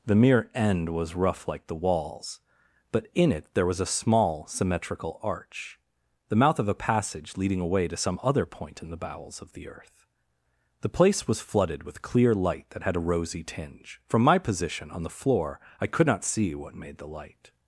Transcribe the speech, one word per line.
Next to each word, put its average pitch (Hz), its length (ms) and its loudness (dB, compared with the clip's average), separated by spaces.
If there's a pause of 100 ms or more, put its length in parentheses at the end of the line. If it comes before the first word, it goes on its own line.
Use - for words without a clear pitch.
The 104 120 2
mere 117 400 6
end 98 340 0
was 82 240 -4
rough 90 340 0
like 78 200 -8
the 87 80 -6
walls; 80 640 -2 (520)
but 113 220 -2
in 175 180 4
it 78 220 -4
there 90 140 2
was 90 120 0
a 92 60 0
small, 95 600 2
symmetrical 85 760 -4
arch, - 580 -8 (500)
the 107 60 0
mouth 135 220 6
of 110 100 0
a 101 60 0
passage - 640 -2
leading 95 220 0
away 90 280 0
to 82 80 -6
some 90 280 -2
other 135 240 2
point - 340 -14
in 85 80 -14
the 85 80 -10
bowels 80 460 -12
of - 100 -20
the - 140 -14
earth. - 400 -20 (760)
The 110 80 -2
place 190 380 4
was 117 120 0
flooded 85 440 0
with - 180 -14
clear 123 320 4
light 90 380 0
that - 100 -10
had 92 140 -2
a 85 100 0
rosy 85 380 -2
tinge. - 640 -14
From 113 160 4
my 165 160 6
position 87 500 -4
on 87 140 -8
the 80 60 -6
floor 85 500 -2 (200)
I - 60 -2
could 160 220 2
not 120 180 2
see 95 320 0
what 71 200 -12
made 73 240 -14
the 76 80 -12
light. 76 440 -16 (180)